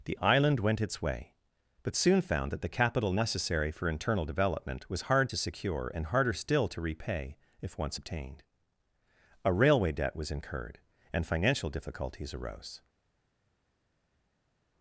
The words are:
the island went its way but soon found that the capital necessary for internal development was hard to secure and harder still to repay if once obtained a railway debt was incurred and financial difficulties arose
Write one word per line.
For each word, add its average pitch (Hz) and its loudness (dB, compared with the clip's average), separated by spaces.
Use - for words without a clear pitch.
the - -4
island 135 6
went 107 2
its - -2
way 65 -4
but - -4
soon 185 6
found 69 0
that - -4
the - -6
capital 107 2
necessary 90 0
for 87 -4
internal 82 0
development 73 -2
was 90 -4
hard 131 2
to - -6
secure 80 -4
and 82 -4
harder 123 2
still 143 0
to - -6
repay 80 -6
if - -8
once 73 -4
obtained 67 -10
a 90 4
railway 110 6
debt 69 -2
was 78 -6
incurred 69 -8
and 82 0
financial 85 2
difficulties 71 -6
arose 60 -10